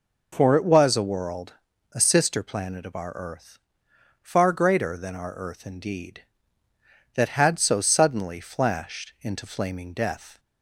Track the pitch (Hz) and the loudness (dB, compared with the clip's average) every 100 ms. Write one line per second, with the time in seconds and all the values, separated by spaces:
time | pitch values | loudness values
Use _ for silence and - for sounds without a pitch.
0 | _ _ _ - 135 143 185 160 139 113 | _ _ _ 2 4 4 6 6 6 2
1 | 101 98 87 87 87 _ _ _ _ - | -2 -4 -6 -8 -12 _ _ _ _ -2
2 | - 170 - 110 - 107 92 92 92 90 | 4 4 2 -4 -6 -8 -6 -10 -10 -10
3 | 87 - 87 82 - - _ _ _ _ | -10 -10 -10 -12 -18 -20 _ _ _ _
4 | _ _ - 175 180 175 175 190 87 87 | _ _ 0 4 4 4 2 2 -2 -6
5 | 92 92 90 - 92 - 101 92 104 95 | -8 -8 -10 -8 -10 -10 -14 -10 -8 -8
6 | 87 - _ _ _ _ _ _ _ _ | -12 -20 _ _ _ _ _ _ _ _
7 | _ - 117 143 147 170 - 101 - - | _ -2 -2 4 2 2 0 0 2 4
8 | 160 117 90 87 - - 127 82 82 - | 4 2 -6 -8 -12 -2 0 0 -8 -14
9 | - _ 113 98 107 - 95 92 90 87 | -16 _ -8 -8 -10 -6 -6 -6 -10 -6
10 | 113 - - - _ _ | -6 -6 -16 -20 _ _